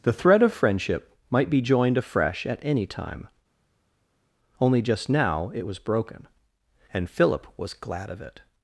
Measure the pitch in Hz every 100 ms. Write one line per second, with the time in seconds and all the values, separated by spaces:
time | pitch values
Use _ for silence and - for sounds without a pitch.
0 | - - 180 208 233 - 117 98 - 85
1 | - _ _ 120 143 143 120 127 123 127
2 | - 98 78 92 - 120 143 139 95 -
3 | 80 - - _ _ _ _ _ _ _
4 | _ _ _ _ _ _ 127 123 113 107
5 | - 143 113 78 87 110 90 92 - 110
6 | 107 - - _ _ _ _ _ _ 98
7 | 87 - 170 - - - 98 - 110 90
8 | 95 90 71 - _ _